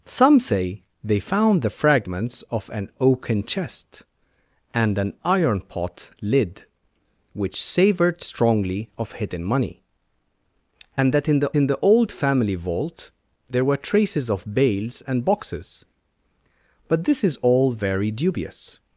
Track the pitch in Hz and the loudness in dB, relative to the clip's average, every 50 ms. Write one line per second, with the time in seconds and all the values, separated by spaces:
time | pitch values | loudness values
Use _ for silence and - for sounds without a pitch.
0 | _ - - - 247 285 302 254 - - 104 95 92 90 95 - _ _ _ _ | _ -6 2 4 6 8 8 6 6 2 0 0 0 -2 -6 -8 _ _ _ _
1 | - 107 107 101 - - 190 208 220 220 208 170 117 104 - - - 151 147 131 | -2 0 0 0 0 -2 0 2 4 4 4 4 2 -2 -2 2 2 4 4 2
2 | 104 92 90 90 107 120 - - - _ 120 110 - - 127 107 98 - _ _ | 0 -2 -4 -4 -4 -4 -6 -8 -8 _ -6 -6 -4 -4 -8 -8 -8 -8 _ _
3 | 131 135 127 127 - - 113 104 98 - - 190 180 - - - - _ - - | 2 2 2 2 0 -2 -2 -2 -2 -4 -6 -6 -6 -6 -8 -12 -12 _ -20 -20
4 | - _ _ _ _ _ _ _ _ _ _ _ _ _ - 117 113 107 101 98 | -20 _ _ _ _ _ _ _ _ _ _ _ _ _ -2 0 0 2 0 0
5 | 101 101 - _ - 165 190 190 175 131 107 95 - _ - 92 87 90 _ - | -2 -4 -6 _ -2 0 0 2 2 0 0 -2 -4 _ -6 -6 -6 -6 _ -12
6 | - - _ _ - 101 120 139 110 85 92 - - _ _ _ _ _ _ _ | -20 -20 _ _ -4 0 2 2 0 0 -6 -18 -20 _ _ _ _ _ _ _
7 | _ _ _ _ _ _ _ 101 98 92 - - - - - 175 185 208 196 180 | _ _ _ _ _ _ _ -6 -6 -4 -4 -2 -2 0 2 4 4 2 4 2
8 | 170 175 170 _ - - - - 120 117 113 107 98 90 92 98 113 _ _ - | 0 0 0 _ -10 -10 -2 0 2 2 2 2 0 -2 -4 -4 -6 _ _ -8
9 | 113 - - - 107 - - 85 85 95 123 139 120 82 - _ _ _ _ _ | -8 -8 -6 -8 -8 -6 -6 -6 -4 -2 0 -2 -2 -4 -8 _ _ _ _ _
10 | _ _ _ _ _ _ _ _ _ _ _ _ _ _ _ _ - _ _ - | _ _ _ _ _ _ _ _ _ _ _ _ _ _ _ _ -20 _ _ 0
11 | 135 131 127 147 - 151 151 143 143 - - 147 143 131 139 - - 196 214 240 | 0 2 2 2 2 2 0 2 0 0 2 0 2 2 0 2 4 4 4 4
12 | 233 - - - 151 139 139 131 117 101 95 87 85 90 85 90 135 170 _ - | 4 0 -2 -2 -2 0 2 2 2 0 -2 -2 -2 -4 -2 -2 -4 -4 _ -14
13 | - - _ _ _ _ _ _ _ - 123 123 131 139 139 139 - - - 208 | -20 -20 _ _ _ _ _ _ _ -4 -2 0 0 0 0 -2 -2 0 2 2
14 | 214 - - 151 127 113 104 92 - 104 104 131 139 127 101 98 107 117 - - | 2 2 -2 -4 -2 -2 -4 -4 -4 -4 0 2 2 2 2 0 -2 -4 -8 -8
15 | - - 131 123 120 143 151 - - - - 82 82 - - - - _ _ _ | -6 -4 -4 -2 0 0 -2 -2 -2 -8 -8 -8 -10 -12 -16 -16 -20 _ _ _
16 | _ _ _ _ _ _ _ _ _ _ _ _ _ _ _ _ _ _ 165 160 | _ _ _ _ _ _ _ _ _ _ _ _ _ _ _ _ _ _ -2 0
17 | 175 294 294 - - 175 143 - - 123 123 127 131 131 123 107 104 95 95 98 | 2 0 0 2 2 0 0 2 2 2 4 4 2 2 0 -2 -2 -2 0 0
18 | 101 107 110 113 147 190 175 101 80 - - - - - - _ _ _ _ | 0 -2 -2 0 -2 -2 -2 -2 -8 -8 -10 -12 -12 -14 -14 _ _ _ _